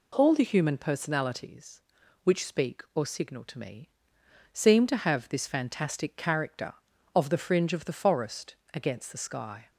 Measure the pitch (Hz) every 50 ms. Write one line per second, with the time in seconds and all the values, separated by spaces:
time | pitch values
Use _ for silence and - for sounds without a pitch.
0 | _ _ - - 277 311 320 294 254 - - 190 165 151 143 - - 160 143 139
1 | - - 151 139 135 127 120 - - - - - - - - - _ _ _ _
2 | _ _ _ _ _ 185 185 - - - - - 139 120 - - - _ _ 160
3 | 147 - - - 165 - 135 120 117 - - 127 104 95 101 107 147 _ _ _
4 | _ _ _ _ _ _ _ - _ _ _ - - 220 214 226 247 247 277 208
5 | - 170 151 127 - - - 135 - - - 135 127 123 - - 156 147 - -
6 | - 147 _ - - 170 160 156 151 - _ - - - - _ _ _ _ _
7 | _ _ _ 180 139 139 170 - - - 185 175 170 160 185 165 - - 160 -
8 | - 202 175 127 113 107 - - - - - _ _ _ - 151 - 151 123 120
9 | - - - 123 - - - 131 117 110 104 104 - _ _